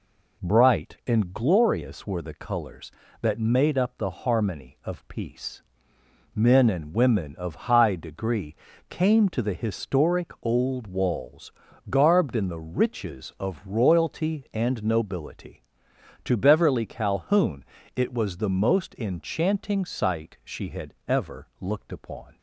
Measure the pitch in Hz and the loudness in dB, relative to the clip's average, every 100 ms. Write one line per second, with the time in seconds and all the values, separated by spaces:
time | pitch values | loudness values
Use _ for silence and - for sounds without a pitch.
0 | _ _ _ _ 90 107 127 92 - - | _ _ _ _ 2 6 6 4 -2 -10
1 | - 113 92 95 123 196 233 95 71 - | 0 0 0 -2 2 4 2 0 -4 -10
2 | - 92 78 76 - 95 73 64 - _ | -6 -4 -6 -12 -6 -6 -6 -14 -20 _
3 | _ - 113 110 110 123 151 131 123 _ | _ -4 -2 0 2 2 2 0 -2 _
4 | 98 - 131 117 101 78 65 _ - 90 | -6 -4 -2 0 0 -4 -12 _ -10 -10
5 | _ - 85 - - - _ _ _ _ | _ -8 -8 -10 -14 -14 _ _ _ _
6 | _ _ _ 107 117 131 120 90 76 92 | _ _ _ 2 6 6 6 2 -2 2
7 | 127 107 76 - 90 80 - 120 113 90 | 4 2 -2 -6 -6 -6 2 4 4 0
8 | 80 80 110 113 76 - - - _ - | -8 -6 -2 -2 -4 -12 -20 -20 _ -2
9 | 190 220 208 - 101 90 110 - - 135 | 2 4 4 0 -2 -2 -4 -6 -2 2
10 | 160 175 170 - 113 120 127 131 107 92 | 2 0 -6 -8 -2 0 0 -4 -6 -2
11 | 95 76 64 69 - _ _ - 104 131 | 0 -2 -8 -16 -20 _ _ -20 -2 2
12 | 151 180 147 113 95 82 80 90 226 - | 4 4 2 -2 -2 -4 -8 -2 -2 -2
13 | 87 67 - _ 98 85 95 107 131 165 | -10 -10 -14 _ -6 -6 -6 2 4 4
14 | 160 - 160 156 - 110 120 120 107 113 | 2 -2 -4 -4 -6 -2 -2 0 0 0
15 | 104 92 73 - - - _ _ _ _ | 0 -6 -8 -14 -18 -20 _ _ _ _
16 | - - - 117 127 160 165 127 113 - | -20 -16 -2 2 4 4 4 0 -4 -2
17 | 107 98 - 208 123 73 - - - - | -2 -2 0 0 0 -4 -16 -20 -10 -4
18 | 127 120 104 87 101 95 107 185 - - | -2 -2 -2 -2 -2 2 2 0 -2 -8
19 | 110 87 - - 175 202 - 202 185 - | -6 -6 -8 -2 0 0 -2 -4 -4 -2
20 | 98 82 80 - - - 92 85 76 _ | -2 -2 -8 -20 -16 -8 -6 -6 -8 _
21 | - 131 80 67 - _ 92 104 - 90 | -2 -2 -2 -12 -16 _ -4 -4 -6 -12
22 | - 67 69 _ | -10 -12 -14 _